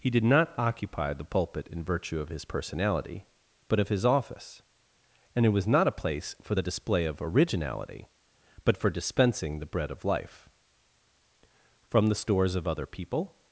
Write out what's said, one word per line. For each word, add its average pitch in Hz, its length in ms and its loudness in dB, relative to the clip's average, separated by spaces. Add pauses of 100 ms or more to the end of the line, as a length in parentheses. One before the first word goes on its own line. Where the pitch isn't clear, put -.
He 131 80 0
did 117 140 4
not 143 340 4
occupy 101 560 -2
the 73 100 -8
pulpit 80 440 -2
in 82 160 -8
virtue 82 360 -4
of 76 100 -6
his 82 140 -8
personality, 82 840 -4 (420)
but 107 100 2
of 101 120 0
his 101 160 0
office, - 560 -2 (760)
and 120 80 4
it 113 60 8
was 98 180 2
not 156 180 4
a 127 60 2
place - 500 -6
for 104 140 -2
the 92 80 2
display 90 420 0
of 78 160 -2
originality, 82 880 0 (560)
but 110 140 4
for 101 140 2
dispensing 87 680 0
the 76 80 -8
bread 76 240 -4
of - 140 -10
life. 87 460 -4 (1400)
From 107 160 4
the 107 80 4
stores 95 400 2
of 87 140 -2
other 78 180 -4
people? 139 520 -6 (140)